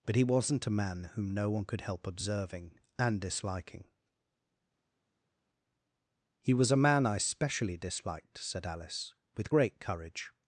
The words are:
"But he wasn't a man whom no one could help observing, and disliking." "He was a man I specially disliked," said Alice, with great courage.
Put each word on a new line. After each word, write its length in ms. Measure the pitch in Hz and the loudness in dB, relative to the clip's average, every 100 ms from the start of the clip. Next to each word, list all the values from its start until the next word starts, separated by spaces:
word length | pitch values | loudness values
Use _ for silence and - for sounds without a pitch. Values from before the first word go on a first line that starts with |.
"But 100 | - | 2
he 80 | 113 | 2
wasn't 440 | 127 127 120 139 - | 4 4 2 0 2
a 40 | |
man 340 | 104 98 90 87 | 0 0 -4 -6
whom 200 | - 98 | -4 -2
no 160 | 98 104 | 0 0
one 160 | 107 | 0
could 160 | 101 104 | -2 -6
help 260 | - 90 - | -4 -6 -6
observing, 720 | 92 98 104 95 90 87 - _ - | -6 -4 -4 -4 -8 -12 -18 _ -2
and 240 | 123 104 | 0 0
disliking." 640 | 92 - 101 92 - 92 - _ _ _ _ _ _ _ _ _ _ _ _ _ _ _ _ _ _ _ _ _ _ _ _ _ | -2 -4 -4 -6 -8 -16 -18 _ _ _ _ _ _ _ _ _ _ _ _ _ _ _ _ _ _ _ _ _ _ _ _ _
"He 120 | - | 2
was 180 | 127 120 | 4 6
a 60 | 135 | 6
man 280 | 147 143 | 6 6
I 140 | 123 104 | 4 2
specially 580 | - - 143 - 107 87 | -2 -2 -2 0 -2 -2
disliked," 640 | 90 - 98 80 _ - | -6 -6 -6 -8 _ -12
said 260 | - 95 | -8 -6
Alice, 480 | 87 82 80 - - _ _ - | -6 -8 -10 -10 -10 _ _ -8
with 160 | 104 | 2
great 320 | 151 120 _ | 4 4 _
courage. 520 | - 87 82 - - _ | -4 -4 -6 -10 -12 _